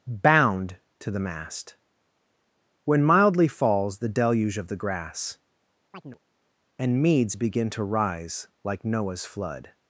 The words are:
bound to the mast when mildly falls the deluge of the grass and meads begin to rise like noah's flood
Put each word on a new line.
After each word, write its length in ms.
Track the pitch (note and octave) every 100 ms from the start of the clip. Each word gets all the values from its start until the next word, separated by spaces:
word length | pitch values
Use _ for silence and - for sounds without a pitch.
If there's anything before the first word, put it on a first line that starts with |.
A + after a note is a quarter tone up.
| -
bound 680 | A2 D3+ D#3 B2+ F#2+ F#2 - _ _
to 140 | -
the 80 | G2+
mast 560 | F#2+ D#2+ E2 - - _ _ _ _ _ _ _ _ _ _ _
when 180 | - D3
mildly 440 | D3 F3+ G#3 F3 D#3+
falls 520 | - A#2+ G2+ G2+ G2
the 100 | A#2
deluge 480 | G#2 A#2 A#2 G#2+ G2+
of 100 | F2
the 80 |
grass 640 | G2 G2+ F#2 D#2+ - - - _ _ _ _ _ F#3 D3 A#2+ _ _ _ _ _ -
and 220 | B2+ B2
meads 360 | D#3+ D3+ A2+
begin 340 | G2 A2+ A#2 A2+
to 140 | -
rise 640 | G2 A2 G#2 E2+ E2 - - _
like 180 | G2+ G2
noah's 420 | A2 A2+ G2 F#2
flood 460 | - G2+ F2+ C2+ - _